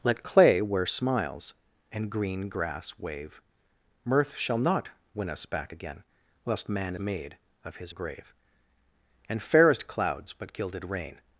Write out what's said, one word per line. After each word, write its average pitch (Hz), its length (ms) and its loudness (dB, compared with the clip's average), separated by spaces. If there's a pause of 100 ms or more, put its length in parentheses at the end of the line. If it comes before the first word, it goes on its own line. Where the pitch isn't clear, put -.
Let 120 200 2
clay 127 380 8
wear 98 240 0
smiles, 92 680 -4 (380)
and 107 180 -6
green 98 400 -4
grass 82 480 -6
wave, 78 440 -10 (640)
Mirth 139 320 2
shall - 220 -2
not 147 320 0 (240)
win 101 160 -4
us 78 160 -6
back 76 280 -6
again, 78 320 -12 (420)
Whilst 110 240 -4
man 95 300 -4
made 92 380 -6 (280)
of 85 120 -12
his 87 180 -10
grave, 85 460 -10 (920)
And 110 140 -4
fairest 160 460 6
clouds 80 460 -2
but - 200 -12
gilded 92 300 -6
rain! 87 360 -6 (200)